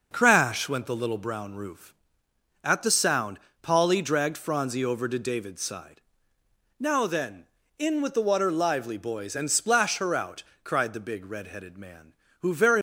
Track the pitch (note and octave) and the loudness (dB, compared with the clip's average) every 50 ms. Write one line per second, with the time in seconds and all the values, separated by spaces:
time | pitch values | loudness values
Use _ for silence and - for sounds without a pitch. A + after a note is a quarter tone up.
0 | _ _ - - A#3 A#3+ A3 F3+ C#3 A#2+ G#2+ - - - C#3 B2+ A2 - B2 A2+ | _ _ 0 4 6 8 8 6 6 2 -2 -6 -4 -4 -4 -4 -4 -4 -6 -4
1 | A#2+ A#2 A2+ G#2 G2 A#2 A2+ G#2+ G#2 G2+ G2 G2+ G2+ F#2+ E2 - - - _ _ | -2 -4 -4 -4 -6 -6 -6 -6 -8 -10 -10 -10 -10 -10 -12 -14 -20 -20 _ _
2 | _ _ _ _ _ _ _ _ _ _ _ _ - C#3+ F3 F#3 - A3+ - - | _ _ _ _ _ _ _ _ _ _ _ _ 0 0 0 2 2 0 2 4
3 | - F3 D3+ C3 A2 G#2 G2 - - _ _ _ - - E3 E3 F3 F3 F#3 G3 | 4 2 2 2 0 -4 -8 -12 -18 _ _ _ -2 2 4 4 6 6 4 2
4 | E3 C3+ D3+ D3 C#3+ D#3 D#3+ - - - D3+ D3 C#3 B2+ A#2 C3 C3 B2 B2 A2+ | 2 0 0 2 2 0 -4 -6 -4 -2 -2 -2 -2 -2 -2 -2 0 -2 -2 -2
5 | B2+ A#2+ B2 B2 G2+ B2 B2 A#2 G2 G2 F#2 - - - G#2 F2+ D#2 D2+ - _ | -2 -4 -4 -2 -2 -2 -4 -4 -6 -8 -10 -8 -8 -8 -8 -10 -14 -18 -20 _
6 | _ _ _ _ _ _ _ _ _ _ _ _ _ _ _ _ B3 D4+ D4 C4+ | _ _ _ _ _ _ _ _ _ _ _ _ _ _ _ _ -2 0 0 0
7 | A#3 F3+ E3 D#3+ C#3 A2 G2+ F2+ - _ _ _ _ _ _ - D4+ D#4+ D#4 D4+ | 0 0 0 -2 -4 -4 -10 -16 -20 _ _ _ _ _ _ -2 -2 0 0 0
8 | C#4+ C4+ C4+ A#3 A3 G3+ G3+ F#3+ G3 F#3+ D#3+ D#3+ F3 E3+ D3+ C3+ A2+ A#2 A2+ G2+ | 0 0 0 0 2 4 2 4 4 2 2 2 2 2 2 0 -2 -6 -8 -6
9 | F#2 A#2 A2+ G#2+ G2+ G2+ - C#3 D3+ C#3+ - - - G#3 A#3 A#3+ G#3+ - - - | -4 -6 -6 -4 -6 -6 -6 -4 -2 0 -2 0 2 2 4 4 4 2 0 -2
10 | G3 F3+ E3 B2+ G2+ F2+ F2 - - _ _ _ _ - D#3+ C#3 B2 A#2 A2 A#2 | -2 -2 0 -2 -2 -6 -10 -16 -20 _ _ _ _ -2 0 0 0 0 -2 -8
11 | G2+ A#2+ A2+ G2 F#2 F#2+ G#2+ G#2 G2 - G#2 G2+ F#2+ F#2 F2 G2 G2+ F#2 E2+ E2 | -6 -6 -8 -8 -8 -10 -10 -10 -10 -12 -14 -14 -14 -14 -16 -16 -18 -18 -18 -20
12 | D#2+ D2+ _ _ _ _ _ _ - F3+ F3 C#3+ G#3 A#3 A#3 G#3+ | -20 -20 _ _ _ _ _ _ -4 -2 2 4 4 4 6 6